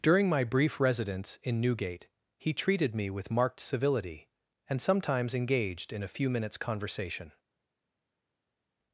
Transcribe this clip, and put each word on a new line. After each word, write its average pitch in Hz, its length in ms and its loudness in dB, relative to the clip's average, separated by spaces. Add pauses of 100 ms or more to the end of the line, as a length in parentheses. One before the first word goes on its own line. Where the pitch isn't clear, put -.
During 190 260 4
my 147 160 2
brief 131 360 0
residence 107 640 0
in 117 180 0
Newgate 107 460 0 (320)
he 156 140 -2
treated 170 420 0
me 101 160 0
with 98 180 -6
marked 123 300 2
civility, 117 720 -2 (380)
and 135 140 -2
sometimes 131 540 0
engaged 120 580 0
in 107 80 -4
a 98 60 -4
few 139 200 -2
minutes' 117 300 -2
conversation. 98 760 -6 (1600)